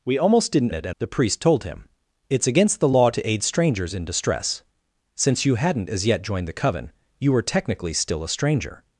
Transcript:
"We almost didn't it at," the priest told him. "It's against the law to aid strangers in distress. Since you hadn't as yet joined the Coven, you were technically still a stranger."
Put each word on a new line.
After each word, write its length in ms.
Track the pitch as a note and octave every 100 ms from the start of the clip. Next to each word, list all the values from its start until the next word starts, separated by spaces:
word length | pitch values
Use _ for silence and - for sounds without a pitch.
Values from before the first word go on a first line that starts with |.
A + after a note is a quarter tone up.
"We 140 | - C3
almost 340 | F3+ A#3 -
didn't 200 | D#3 A#2+ D#2+
it 100 | F2+
at," 100 | -
the 80 |
priest 360 | A2+ - A2 -
told 220 | E3 C#3
him. 240 | F#2 - - _ _ _ _
"It's 160 | C3 C3+
against 320 | B2 G#3 -
the 100 | D3
law 220 | C3 A#2+
to 180 | C3+ -
aid 140 | A2
strangers 500 | - - E3 G2+ F2
in 100 | F#2+
distress. 600 | E2 E2+ - D2 - - _ _ _ _ _
Since 300 | - - B2
you 100 | C#3+
hadn't 360 | A#2 D#3 C3 F2+
as 160 | G2 G#2+
yet 160 | G2
joined 240 | F#2+ F#2+ E2+
the 100 | -
Coven, 340 | C#3 E2 A#1 _ _ _
you 120 | C#3
were 120 | B2+
technically 500 | - F#3+ - G2 E2+
still 300 | D#2+ - D#2+
a 60 | D#2+
stranger." 540 | - C#3+ D3 - - _